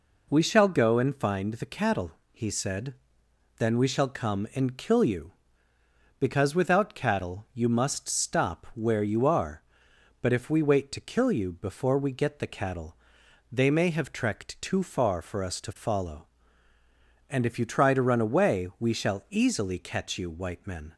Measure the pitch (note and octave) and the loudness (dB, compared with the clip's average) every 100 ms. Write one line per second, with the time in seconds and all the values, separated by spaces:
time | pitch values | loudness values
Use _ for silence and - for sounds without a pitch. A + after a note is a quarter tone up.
0 | _ _ _ C#3+ E3 A3 G3+ E3 A2+ A#2+ | _ _ _ 0 4 4 6 4 4 4
1 | C3 C3 G#2+ G2 G2+ A#2 C#3 - A3 G#3 | 2 0 -2 0 -4 -6 -10 -2 -2 0
2 | F2 - _ _ A2 - G2+ F#2+ C3 B2+ | -4 -12 _ _ -6 -4 -4 -6 -6 -12
3 | _ _ _ _ _ _ A2+ A#2 C3 C#3+ | _ _ _ _ _ _ 0 2 2 2
4 | C3+ - A2 G2 G#2+ C3 C3 B2+ - A#3 | -2 -2 -2 -2 -4 -2 -4 -4 0 2
5 | C#3+ F2 - _ _ _ _ _ _ _ | 2 0 -8 _ _ _ _ _ _ _
6 | _ _ C3 C#3+ C#3+ E3 F3 F#3 G#3 - | _ _ -2 2 2 2 2 2 2 -2
7 | B2+ G2 F2+ F#2 - A#2 A#2 A#2 C#3 - | -2 0 -4 -10 -12 -2 2 2 0 -4
8 | - - - E3+ A#2 E2+ - - A2+ A2 | -6 -6 -2 -2 -2 -4 -14 -4 0 0
9 | G#2 A2 C3+ D#3+ D#2+ D2+ _ _ _ _ | 0 2 2 2 -2 -8 _ _ _ _
10 | _ _ B2 B2 - D#3 C#3+ C#3+ C3+ - | _ _ 0 0 2 2 4 4 2 -14
11 | - - C4 D3 F#2 E2+ G2+ - C3 C#3 | -4 0 2 2 -2 -4 -8 -2 0 2
12 | C#3 B2+ D3 D3 A2+ - F#2+ E2+ D#2+ _ | 0 -2 -4 -2 -10 -6 -6 -6 -10 _
13 | _ _ _ _ _ A#2+ C3+ D3+ F3+ D#3+ | _ _ _ _ _ 0 2 4 2 -2
14 | - - - - - - - F#3+ F3+ - | -6 -4 -4 -4 -12 -14 -2 -2 -2 0
15 | A#2 F2 - G#2 F#2 - - - - G2+ | 0 0 -4 -6 -6 -6 -10 -8 -2 -2
16 | F2 D#2 - _ _ _ _ _ _ _ | -4 -10 -18 _ _ _ _ _ _ _
17 | _ _ _ C3+ A#2 - A#2 - C3+ C3+ | _ _ _ -2 -2 -2 -4 2 4 4
18 | B2+ A#2+ A2 D3 G3 G2+ F2+ _ A#2 A2 | 4 2 2 2 2 0 -4 _ -2 0
19 | A2+ G2 _ G3+ B3+ G3+ F#2+ F#2 - G#2+ | -2 -4 _ 0 2 0 -4 -4 -6 -8
20 | - - F2+ E2 F#2 F2 - E2+ D2+ | -6 -6 -6 -6 -8 -8 -10 -10 -12